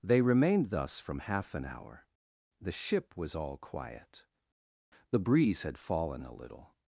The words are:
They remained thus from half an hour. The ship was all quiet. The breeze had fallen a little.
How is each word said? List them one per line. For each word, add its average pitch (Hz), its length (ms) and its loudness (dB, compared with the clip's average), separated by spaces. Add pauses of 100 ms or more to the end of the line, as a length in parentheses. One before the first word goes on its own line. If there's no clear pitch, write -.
They 123 180 6
remained 127 500 4
thus 73 280 -2
from 71 200 -6
half 98 340 -4
an 71 120 -6
hour. 60 420 -14 (520)
The 92 120 -6
ship - 440 -4
was 82 200 -6
all 71 220 -6
quiet. - 680 -12 (880)
The 120 80 2
breeze 117 440 4
had 69 160 -6
fallen 76 460 -4
a 60 80 -12
little. - 380 -16 (180)